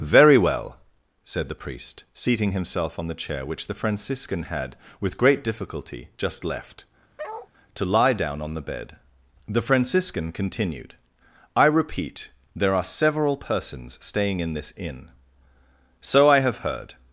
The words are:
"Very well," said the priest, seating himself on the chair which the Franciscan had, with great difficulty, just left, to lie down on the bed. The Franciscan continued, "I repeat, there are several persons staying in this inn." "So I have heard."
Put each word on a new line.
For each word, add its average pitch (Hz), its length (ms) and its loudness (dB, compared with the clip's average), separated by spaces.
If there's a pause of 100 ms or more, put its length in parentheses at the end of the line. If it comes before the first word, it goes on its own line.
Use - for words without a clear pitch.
"Very 131 360 8
well," 67 420 0 (440)
said 80 240 -4
the - 140 -10
priest, - 500 -10
seating 107 420 0
himself 87 440 -4
on 82 80 -6
the 80 160 -6
chair 69 240 -6
which 78 220 -6
the 101 80 -6
Franciscan 101 760 -4
had, 67 300 -6 (200)
with 92 200 -4
great 139 260 4
difficulty, 82 720 -8
just - 260 -4
left, - 440 -8 (880)
to - 100 -4
lie 113 300 4
down 76 260 -4
on 78 140 -6
the 80 80 -6
bed. 64 340 -10 (500)
The 110 140 0
Franciscan 123 720 0
continued, 90 600 -4 (600)
"I 131 120 6
repeat, 151 640 -2 (260)
there 98 180 2
are 92 100 2
several 151 520 2
persons 73 640 -4
staying 101 400 0
in 82 140 -2
this 76 180 -4
inn." 71 380 -10 (920)
"So 143 300 6
I 139 80 6
have 131 220 0
heard." 62 340 -6 (180)